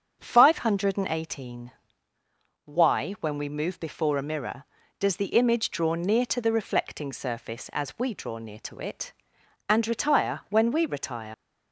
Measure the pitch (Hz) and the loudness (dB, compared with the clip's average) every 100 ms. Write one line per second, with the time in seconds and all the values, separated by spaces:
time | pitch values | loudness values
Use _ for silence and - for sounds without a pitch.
0 | _ _ - 240 277 - 233 202 196 196 | _ _ 4 8 8 6 0 2 2 0
1 | 196 160 165 - 127 120 120 _ _ _ | -2 -4 -6 -10 -10 -10 -14 _ _ _
2 | _ _ _ _ _ _ - 151 156 117 | _ _ _ _ _ _ -4 4 4 4
3 | 143 202 156 147 147 147 160 - 156 - | -2 -4 -4 -2 -4 -2 -4 -4 -10 -2
4 | 156 143 143 156 113 143 - _ _ _ | 0 0 -2 -4 -4 -8 -16 _ _ _
5 | 202 - 202 220 247 233 - - 165 165 | -2 0 2 4 4 2 -2 0 0 0
6 | 180 226 247 - 226 220 - 190 - - | 2 2 2 0 0 0 0 -2 -2 -8
7 | 143 127 131 117 - 117 - - 143 - | -8 -4 -4 -4 -6 -10 -8 -6 -6 -4
8 | 254 208 123 113 113 107 - - 196 - | -4 -4 -6 -6 -8 -10 -12 -8 -8 -8
9 | - _ _ _ _ _ - 220 226 233 | -16 _ _ _ _ _ 0 0 2 -2
10 | 285 262 117 147 - 214 233 294 311 143 | 2 2 2 -4 0 2 2 0 -2 -4
11 | - 120 107 110 _ _ _ | -6 -8 -8 -12 _ _ _